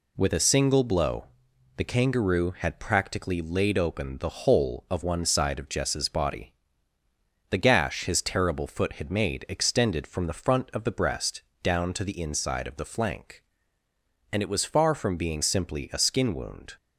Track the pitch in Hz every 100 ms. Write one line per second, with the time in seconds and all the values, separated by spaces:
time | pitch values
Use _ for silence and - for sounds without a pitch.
0 | _ - 95 87 - 139 139 135 123 92
1 | 71 58 - _ _ _ _ - - 123
2 | 131 123 98 87 87 - 82 - - 101
3 | - 104 - 90 80 90 101 98 85 -
4 | 69 67 82 - - 107 65 58 _ 87
5 | 90 85 82 - 71 69 69 - 67 -
6 | 69 82 71 - 52 _ _ _ _ _
7 | _ _ _ _ _ 101 123 113 67 -
8 | - 85 - 98 90 71 71 - 92 -
9 | 69 98 101 65 - 90 - - 117 80
10 | - - 87 - - 127 - 113 110 101
11 | 82 62 - - _ _ 92 87 87 -
12 | 95 87 78 73 78 64 64 69 78 -
13 | 110 67 - - _ _ _ _ _ _
14 | _ _ _ 104 92 98 - 151 160 147
15 | 107 87 85 78 - 98 85 76 64 -
16 | - 135 127 71 53 50 - - _